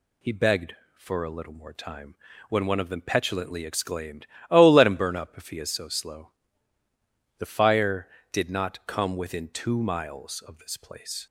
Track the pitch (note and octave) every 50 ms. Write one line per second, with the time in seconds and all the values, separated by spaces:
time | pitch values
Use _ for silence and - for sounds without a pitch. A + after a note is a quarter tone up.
0 | _ _ _ _ _ B2 A2 G2 A#2 A2 G#2+ F2+ E2+ E2 - - _ _ _ _
1 | - - F#2+ F2 E2+ D#2+ D#2+ E2 E2 D#2+ D#2 D#2 D2+ D2+ D2+ - - F2 D#2 C#2+
2 | C#2+ C#2+ - _ _ - - - - _ A2 G#2 G2 G2 G2 F#2+ F#2 E2+ F#2 E2+
3 | - - - B2 - - G#2 F#2 F2+ E2+ F2 E2+ D#2+ D#2 - - - - F2 E2
4 | D#2 D#2 D2 D2 - _ - - - - E3+ E3+ E3+ D#3+ D3 D3 B2 G#2 F#2+ E2
5 | F#2+ F2+ F2 F2 D#2 _ _ - - - F2+ D#2+ D2+ - - - E2 D#2 - -
6 | - E2 D2+ D#2 D#2+ _ _ _ _ _ _ _ _ _ _ _ _ _ _ _
7 | _ _ _ _ _ _ _ _ G#2+ - - - G#2+ A2 A2 A2 G#2 G2+ G2 F#2
8 | - _ - - _ _ - G2+ F2+ F2+ F#2 G2 F#2+ F#2 - - _ - - -
9 | G2+ F#2+ F#2 F2+ F2+ F2+ - E2+ E2 D#2+ - - - A#2 A#2+ A#2 A#2 G2+ F2 E2+
10 | D#2 D2 C#2 C2+ - - - - - - D#2+ _ - - - - - - - -
11 | - - - - - _